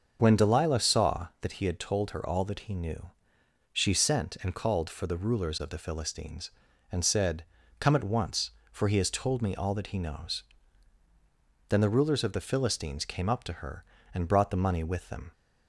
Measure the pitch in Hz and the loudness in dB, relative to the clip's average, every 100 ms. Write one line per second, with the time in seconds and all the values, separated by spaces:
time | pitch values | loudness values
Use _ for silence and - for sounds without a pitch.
0 | _ _ 113 107 104 120 160 123 - 117 | _ _ 6 8 6 6 4 2 4 4
1 | 92 - 85 _ 92 - 95 85 - 101 | 4 2 -10 _ -10 -2 -2 -2 -2 -2
2 | 104 - - 90 98 101 - 92 82 80 | -2 -4 -2 -2 -2 -6 -6 -6 -4 -6
3 | - _ _ _ _ _ _ - - 92 | -12 _ _ _ _ _ _ -2 2 2
4 | - 147 76 - 92 - 113 95 82 - | 2 0 -2 -6 -6 -2 0 0 -2 -6
5 | 87 87 104 120 82 78 - 76 - 80 | -4 -2 -2 0 -2 -4 -8 -8 -6 -6
6 | 78 - 76 76 - _ _ _ _ 90 | -6 -8 -12 -12 -14 _ _ _ _ -2
7 | - 107 92 82 - _ _ _ 147 147 | 0 2 0 -2 -10 _ _ _ 2 4
8 | 98 113 90 - - - _ - 104 101 | 2 -2 -2 -4 -6 -10 _ -2 2 2
9 | 90 - 131 127 107 - 98 101 101 98 | 0 -2 -4 -2 -2 -2 -2 -4 -4 -6
10 | 82 71 80 - - - _ _ _ _ | -4 -8 -10 -10 -12 -20 _ _ _ _
11 | _ _ _ _ _ _ _ 101 104 117 | _ _ _ _ _ _ _ 4 4 4
12 | 151 135 107 90 - 131 123 - 78 69 | 4 2 0 -4 -2 0 0 -2 -6 -8
13 | - - 92 123 - - 71 82 - _ | -8 -4 -2 -2 -4 -10 -10 -12 -18 _
14 | _ 92 82 101 101 92 95 87 80 90 | _ -6 2 4 4 2 2 0 -2 -6
15 | - - 80 _ _ _ | -6 -12 -12 _ _ _